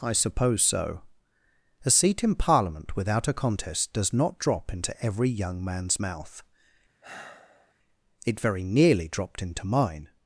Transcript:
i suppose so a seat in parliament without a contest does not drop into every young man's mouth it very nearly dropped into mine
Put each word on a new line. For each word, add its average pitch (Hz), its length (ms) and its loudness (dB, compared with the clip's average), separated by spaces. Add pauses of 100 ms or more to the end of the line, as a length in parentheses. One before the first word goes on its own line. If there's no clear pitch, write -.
i 120 120 -4
suppose 117 500 2
so 82 400 0 (800)
a 127 60 2
seat 196 320 4
in 220 120 2
parliament 92 600 2
without 107 320 0
a 139 60 -2
contest - 600 -4
does 104 200 -2
not 135 260 0
drop - 340 -2
into - 300 -6
every 113 260 0
young 92 340 -4
man's 90 380 -2
mouth 87 420 -8 (1800)
it 113 160 -2
very 95 220 0
nearly 104 440 4
dropped - 340 -6
into 90 240 -6
mine 95 440 -2 (160)